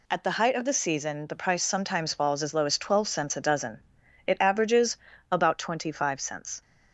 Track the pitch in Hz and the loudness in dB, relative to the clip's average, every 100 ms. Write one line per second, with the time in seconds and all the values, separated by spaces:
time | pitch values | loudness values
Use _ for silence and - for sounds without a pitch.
0 | _ 180 190 175 233 247 247 269 180 151 | _ -2 -2 2 2 2 0 -2 0 0
1 | 151 147 151 160 - 175 - 190 190 185 | -2 -6 -8 -4 -2 0 0 -2 -2 -2
2 | 156 - 147 143 151 156 147 - - 208 | -2 0 0 0 0 0 0 0 2 2
3 | 214 - 143 143 151 147 120 110 _ _ | 2 -2 -4 -2 0 0 -2 -10 _ _
4 | _ _ - 190 196 202 220 240 233 - | _ _ -2 2 4 4 4 4 2 -2
5 | - - _ 180 165 - - 160 160 - | -14 -20 _ 2 2 2 -6 -6 -6 -2
6 | 143 139 - 92 - - _ _ _ | -2 -2 -8 -10 -12 -14 _ _ _